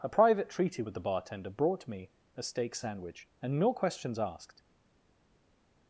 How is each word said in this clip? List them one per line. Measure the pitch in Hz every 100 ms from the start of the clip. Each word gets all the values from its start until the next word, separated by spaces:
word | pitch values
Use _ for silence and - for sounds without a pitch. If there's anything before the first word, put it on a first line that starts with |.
A | -
private | - 226 202 -
treaty | - 185 -
with | 110
the | 95
bartender | 101 95 - 101 95
brought | 98 151 185 -
me | 98 92 _ _ -
a |
steak | - - 120 -
sandwich, | 117 101 87 - - _
and | 127 143
no | 214
questions | 254 185 - 131 113
asked. | 101 82 - - _ _ _ _ _ _ _ _ _ _ _ _